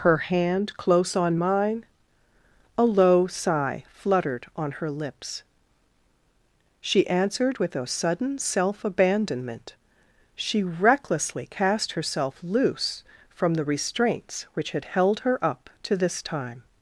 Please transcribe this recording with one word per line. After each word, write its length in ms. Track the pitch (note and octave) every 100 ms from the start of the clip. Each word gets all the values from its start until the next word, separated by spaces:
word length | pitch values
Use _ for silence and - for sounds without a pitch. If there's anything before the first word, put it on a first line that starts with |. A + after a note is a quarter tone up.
Her 160 | F3 D#3+
hand 580 | - F3+ F3 F#3 G3+ -
close 380 | - F3 F3+
on 240 | G3 F3 E3+
mine, 480 | F3 G3 G#3 A3+ - _ _ _ _ _ _ _ _ -
a 80 | A#3
low 420 | G3 F#3 F3+ F3+
sigh 560 | - - D#3 C3+ C3 -
fluttered 540 | - G3 F#3+ D#3 B2 - -
on 160 | D3
her 180 | - D#3+
lips. 540 | D3 D3 _ - - _ _ _ _ _ _ _ _ _ _ _ _ _ _
She 260 | - G3+ -
answered 500 | F3+ G3+ - B3+ B3+
with 200 | E3+ C#3+
a 120 | B2+
sudden 500 | - E3+ E3+ B3+ C#4
self 480 | - G3+ F#3 G#3 G#3+
abandonment; 880 | F3+ F#3 G3+ G#3+ B2 B2 A2+ - - _ _ _ _ _ -
she 260 | - A3
recklessly 840 | F#3 E3 G#3 C4+ - D#3 - C#3 C3
cast 460 | - F#3+ G#3+ -
herself 460 | - D#3 D#3+ C3+ -
loose 600 | F3 A3 A3 - - - _ - _
from 280 | - F3 D#3+
the 80 |
restraints 840 | D3 C#3+ - - A#3 D3 - - -
which 160 | - D3+
had 160 | D#3 -
held 360 | F#3 F#3 G#3+
her 220 | B3+ B3+
up 240 | D#3+ B2 - _
to 140 | - F#3+
this 240 | F3+ -
time. 400 | - D#3 B2 B2 _ _